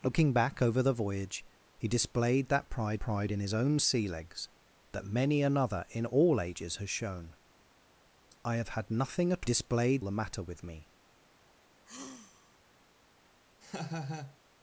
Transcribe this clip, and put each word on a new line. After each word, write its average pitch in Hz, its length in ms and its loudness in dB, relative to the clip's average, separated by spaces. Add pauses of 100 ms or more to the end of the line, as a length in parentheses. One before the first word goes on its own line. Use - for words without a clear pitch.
Looking 139 300 4
back 120 300 2
over 120 180 4
the 131 120 4
voyage 98 520 -4 (320)
he 117 100 -4
displayed 120 640 2
that 139 200 0
pride 107 320 -2
pride 104 340 -2
in 101 80 -2
his 101 140 -2
own 139 260 2
sea 113 300 0
legs 82 400 -8 (440)
that 98 120 -6
many 135 380 2
another 135 500 2
in 117 140 -2
all 139 340 6
ages 87 360 -6
has 101 140 -6
shown: 90 440 -6 (1080)
"I 117 100 0
have 117 160 -2
had - 220 -4
nothing 151 400 2
at 175 160 -2
displayed 120 600 2
the 101 80 -4
matter 104 300 -4
with 85 220 -10
me. 82 260 -14 (3750)